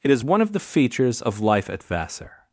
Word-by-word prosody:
It 140 - +1
is 130 -3 +4
one 195 +9 +3
of 215 -1 0
the 195 - -2
features 125 -6 0
of 110 -3 -4
life 105 -2 +2
at - - -8
Vassar." - - -8
125 Hz, 240 wpm, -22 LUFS, 110-155 Hz, -, is